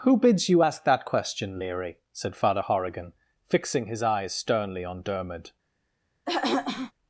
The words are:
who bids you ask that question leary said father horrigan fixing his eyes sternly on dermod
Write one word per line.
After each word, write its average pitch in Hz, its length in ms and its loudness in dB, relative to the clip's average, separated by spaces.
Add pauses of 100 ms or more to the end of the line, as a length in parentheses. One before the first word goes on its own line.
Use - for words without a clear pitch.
who 254 140 6
bids 214 320 4
you 170 140 8
ask 156 240 2
that 131 180 4
question 98 560 -4
leary 90 440 -6 (120)
said - 240 -8
father 101 240 2
horrigan 92 560 -4 (320)
fixing 139 400 -2
his 110 160 -6
eyes 104 320 -2
sternly 98 500 -2
on 90 200 -10
dermod 90 480 -6 (1600)